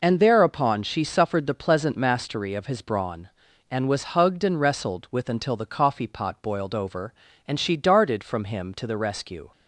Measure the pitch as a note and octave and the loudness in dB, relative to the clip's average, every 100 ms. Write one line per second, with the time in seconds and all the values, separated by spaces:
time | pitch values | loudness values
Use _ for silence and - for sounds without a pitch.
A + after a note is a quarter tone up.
0 | F3 F3+ G#3+ A3+ F3 - B2+ G#2 G2+ - | 4 6 6 8 6 4 0 0 -2 -4
1 | D#3 - E3 E3+ C#3+ C#3 - D#3+ D3+ A2+ | 0 2 2 2 -2 -4 2 2 2 0
2 | B2+ A#2+ - A2+ G2 G2+ G#2 B2 - G2+ | 0 0 -2 -6 -4 -6 -6 -10 -4 -4
3 | F#2 E2+ F2+ _ _ _ _ C3 C3 C#3 | -2 -8 -16 _ _ _ _ -4 0 -2
4 | - F3 F3+ F3+ G3+ E3+ C#3+ C#3 A2 F2+ | 0 2 2 2 -2 2 0 0 -6 -6
5 | - B2 B2 A#2 - A2 A2 - C#3+ - | -6 -6 -2 -4 -4 -4 -6 0 0 0
6 | A#2 - G2 - A2 G2+ G2 A2 F#2+ F#2 | -10 -4 -6 -6 -6 -4 -4 -4 -6 -8
7 | G#2+ _ _ _ - C#3+ - D#3+ F#3 G#3 | -10 _ _ _ -8 -4 -2 0 4 4
8 | F#3+ G#2+ - A#2 G2+ G#2+ F2+ F#2+ A2+ G#2+ | 4 0 -2 -4 -4 -6 -6 -8 -6 -4
9 | G#2+ G2+ - E2+ - _ | -4 -6 -12 -14 -14 _